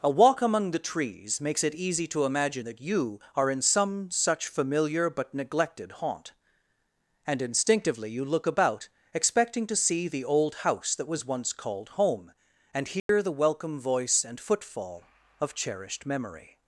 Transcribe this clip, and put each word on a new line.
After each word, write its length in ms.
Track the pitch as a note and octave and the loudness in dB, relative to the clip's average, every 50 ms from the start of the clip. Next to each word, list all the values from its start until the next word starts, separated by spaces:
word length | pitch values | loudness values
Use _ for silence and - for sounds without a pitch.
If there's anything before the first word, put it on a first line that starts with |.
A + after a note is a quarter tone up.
| - | 2
A 60 | D3 | 2
walk 320 | C#3 D3+ A3+ C4 C4 C4 | 6 8 8 8 8 6
among 300 | B3 A#3 G#3+ G#3+ G3+ F#3 | 2 2 2 2 0 0
the 80 | D#3+ D#3+ | -2 -4
trees 600 | - - - E3 C#3+ A2+ F#2 F2 F#2+ G#2+ - - | -4 -4 -2 -2 -2 -2 -4 -12 -6 -6 -6 -2
makes 240 | C#3+ D3 D3+ - D#3+ | -2 -2 0 0 0
it 120 | D3+ D3+ | -2 -2
easy 320 | D#3+ F#3 F#3 F3 D#3+ E3 | -2 -4 -2 -2 -2 -4
to 180 | D3+ - D3+ C#3+ | -2 0 0 0
imagine 400 | C3 C3+ C#3+ C#3+ C#3+ - C3 | 2 2 0 0 0 -2 -6
that 180 | A2 A#2 A2 G#2+ | -8 -8 -12 -10
you 380 | C3 E3 G#3+ F#3+ C3+ A2+ G2+ G2+ - - _ | -6 -2 0 0 0 -2 -4 -10 -16 -4 _
are 160 | C#3+ C3+ C3+ | 2 2 2
in 100 | C3+ C3+ | 2 2
some 480 | B2+ - - G#3 G3+ G3 G3 G3 G3 F3+ | 2 2 4 4 2 0 -2 -8 -8 -6
such 360 | - - - F3 D#3+ - - | -4 0 0 0 0 0 -4
familiar 640 | - - - C#3 C3+ C#3+ D3+ D#3 D3+ D3+ E3 E3+ E3 | -6 -2 -2 0 2 2 2 2 2 0 0 0 0
but 240 | C#3 - B2+ - - | -2 -4 -6 -4 -6
neglected 580 | C#3 C3+ A#2+ - D3+ E3 D3+ _ - F#2+ F#2 | -8 -6 -4 0 -2 -2 -2 _ -14 -14 -14
haunt, 380 | - - E3+ D3 G2+ D2+ _ - _ _ _ _ _ _ _ _ _ _ _ _ _ _ _ _ _ _ _ | -10 -6 -6 -4 -6 -6 _ -20 _ _ _ _ _ _ _ _ _ _ _ _ _ _ _ _ _ _ _
and 160 | - C#3+ B2 | -6 -4 -4
instinctively 640 | C3 A#2+ A#2+ - - - A3 G#3+ - E3+ C3 A#2 G#2+ A2 | -4 -2 -2 0 4 4 4 4 4 0 -2 0 -6 -6
you 160 | A2+ B2 C3+ | -4 -4 -2
look 220 | C3+ D#3+ D#3 - | 0 0 0 0
about 400 | E3+ C#3+ F#3+ F#3 C3+ G#2+ G#2 - - _ _ _ _ | 0 2 4 4 4 2 -2 -12 -18 _ _ _ _
expecting 540 | - E3 - - - A#3+ A#3 A#3+ - A#3+ A3 | -4 0 0 2 4 2 2 2 0 -4 -4
to 80 | G#3 A3 | -2 0
see 320 | G3 - - E3+ E3+ F3 | 0 2 2 0 0 -2
the 160 | E3+ D#3 C3+ | -2 -4 -4
old 320 | B2 B2 C#3+ D3+ D#3 D3+ - - | -2 2 4 4 4 2 -2 0
house 320 | - F3+ B2+ F#2+ - - - | 0 0 0 0 -2 -6 -4
that 140 | - C#3 D3 | -4 -4 -4
was 180 | E3 D3 B2 | -4 -6 -4
once 240 | B2+ C3 B2+ B2+ - | -4 -4 -4 -4 -6
called 380 | - - - A#2 G2+ G2 A2 - | -8 -6 -6 -6 -6 -6 -8 -8
home 400 | - - G3+ F#3+ B2+ G2+ F2 - _ _ _ _ _ _ _ _ | 0 2 2 2 2 -2 -6 -18 _ _ _ _ _ _ _ _
and 160 | - C3+ C#3 - | -4 -4 -4 -2
hear 320 | - F#3+ - - G#3 G#3 | -6 -6 0 2 2 2
the 120 | G3 F#3 | 2 0
welcome 480 | D3+ C#3 D3+ D#3 D3+ - - D#3+ D3+ C#3 | 0 4 4 4 4 2 -6 -8 -6 -4
voice 420 | A#2+ C3 B2+ B2+ B2+ B2 - - | 0 0 0 0 2 2 2 0
and 160 | - A#2 B2 - | 0 -2 -10 -14
footfall 640 | - - G#3+ G3+ - - - - G2 F2+ F2 F2 - _ _ _ _ _ _ _ | 0 0 0 0 0 -10 -8 -8 -8 -8 -10 -14 -16 _ _ _ _ _ _ _
of 120 | D3+ C#3+ | -4 -4
cherished 540 | - - - C3+ G2+ F#2+ F#2+ F#2 - - - | -2 -6 -6 -6 -6 -8 -10 -12 -12 -10 -6
memory. 480 | C#3 C#3 C3+ A#2+ G2+ E2 D#2 D#2 - _ _ _ | -4 -4 -4 -4 -8 -10 -14 -18 -20 _ _ _